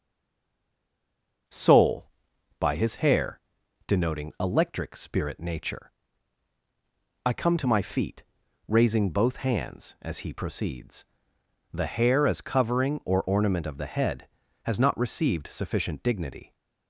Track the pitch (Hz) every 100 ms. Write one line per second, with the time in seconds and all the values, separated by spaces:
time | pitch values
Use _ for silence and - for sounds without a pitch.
0 | _ _ _ _ _ _ _ _ _ _
1 | _ _ _ _ _ - - 135 80 50
2 | - _ _ _ _ _ 78 76 110 -
3 | 151 98 65 - _ _ _ _ - 95
4 | 85 73 73 - 92 120 - - 78 -
5 | - 98 73 69 85 82 - - - _
6 | _ _ _ _ _ _ _ _ _ _
7 | _ _ 123 120 170 170 127 113 113 -
8 | 92 - _ _ _ _ - 110 117 110
9 | 101 82 123 - 131 107 57 50 - -
10 | - 78 76 - 87 - 101 64 52 -
11 | - _ _ _ _ _ _ 87 78 -
12 | 120 135 143 87 - 135 117 123 135 147
13 | - 92 - 101 104 90 78 71 71 -
14 | 120 65 - _ _ _ - 104 135 -
15 | 120 - 151 85 - - 95 101 - 76
16 | 123 104 73 - - _ _ _